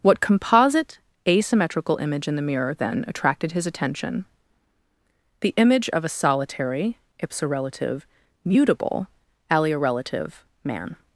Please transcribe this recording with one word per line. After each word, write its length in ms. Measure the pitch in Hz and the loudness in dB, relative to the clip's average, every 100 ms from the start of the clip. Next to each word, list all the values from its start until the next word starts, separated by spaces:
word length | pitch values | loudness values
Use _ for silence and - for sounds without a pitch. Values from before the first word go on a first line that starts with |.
What 180 | 196 190 | 6 4
composite 760 | - 196 - 226 269 311 311 - _ _ - | 4 2 6 6 6 2 -2 -12 _ _ 2
asymmetrical 680 | 185 208 220 165 165 156 156 | 2 2 0 0 -2 -2 -2
image 300 | 151 147 151 | -2 -4 -4
in 80 | |
the 60 | 147 | -4
mirror 320 | 147 131 127 | -2 -2 -4
then 320 | 135 113 - - | -4 -4 -4 -6
attracted 440 | - 139 - 160 | 0 0 0 -4
his 160 | 175 170 | -4 -4
attention? 580 | - 139 143 - - 185 _ _ _ _ _ _ _ _ _ _ _ | -4 -4 -4 -6 -6 -8 _ _ _ _ _ _ _ _ _ _ _
The 120 | 202 - | -2 2
image 320 | 233 262 - | 4 4 0
of 140 | 165 | -4
a 60 | 160 | -4
solitary 880 | - 151 139 139 - 127 135 214 226 _ - | 0 0 0 -4 -6 -4 -2 -4 -6 _ -12
(ipsorelative) 840 | 156 - 147 139 135 - 131 135 _ _ _ _ | -10 -6 -4 -4 -6 -6 -6 -6 _ _ _ _
mutable 640 | 175 233 285 - - - 190 _ _ _ _ | 2 4 4 2 -2 -4 -6 _ _ _ _
(aliorelative) 840 | 160 156 151 139 123 131 - 78 - _ _ | 0 2 0 -2 -2 -6 -6 -8 -12 _ _
man. 320 | - 92 90 165 _ | -8 -6 -8 -14 _